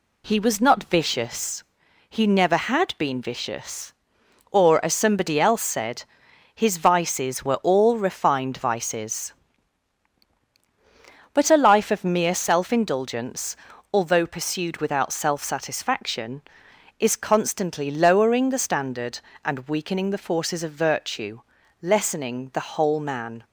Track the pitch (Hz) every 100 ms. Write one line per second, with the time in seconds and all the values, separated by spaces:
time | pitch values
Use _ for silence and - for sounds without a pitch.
0 | _ _ - 214 220 208 247 202 - 175
1 | - - 117 - - - _ _ _ _
2 | _ - 214 196 175 165 - 254 381 -
3 | 147 127 120 120 - 71 - - - _
4 | _ _ _ _ _ 196 170 160 165 -
5 | 220 202 175 147 180 226 - - 113 123
6 | - _ _ _ _ - 226 175 180 175
7 | 165 - 131 127 135 131 - 190 220 233
8 | 190 - 170 139 131 127 127 117 - 117
9 | 110 - - _ _ _ _ _ _ _
10 | _ _ _ _ _ _ _ _ _ _
11 | - - _ - 285 311 240 208 - 208
12 | 185 175 170 185 - 175 185 240 202 135
13 | 131 117 123 - - - - - _ 208
14 | 165 180 170 175 - - 170 - 151 143
15 | - - 156 147 - 135 - - - 262
16 | - - 113 139 _ _ _ _ - _
17 | 226 - - 214 - - 180 - 143 147
18 | 170 190 226 240 262 254 - 156 135 123
19 | 120 - - - - 135 131 156 151 185
20 | 196 196 - 165 160 170 160 147 160 151
21 | - - 107 113 _ _ _ _ 170 208
22 | - 165 127 123 131 156 - - 151 151
23 | 147 127 113 117 _